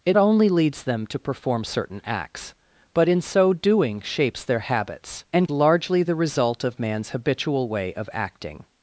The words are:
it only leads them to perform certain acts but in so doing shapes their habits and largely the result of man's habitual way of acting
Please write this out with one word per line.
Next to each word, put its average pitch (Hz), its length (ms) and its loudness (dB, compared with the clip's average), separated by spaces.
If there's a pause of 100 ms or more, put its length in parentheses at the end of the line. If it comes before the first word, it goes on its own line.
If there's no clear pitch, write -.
it 190 120 4
only 214 320 6
leads 165 360 2
them 113 240 -2
to - 100 -8
perform 123 460 -4
certain 101 400 -6
acts - 500 -8 (400)
but 165 140 4
in 180 140 2
so 190 320 4
doing 165 460 2
shapes - 440 -2
their 117 160 0
habits - 720 -6
and 180 180 2
largely 160 540 2
the 170 120 -2
result 139 480 0
of 127 160 -4
man's 110 320 -4
habitual 131 580 -2
way 98 240 -4
of 110 200 -8
acting 85 520 -10 (160)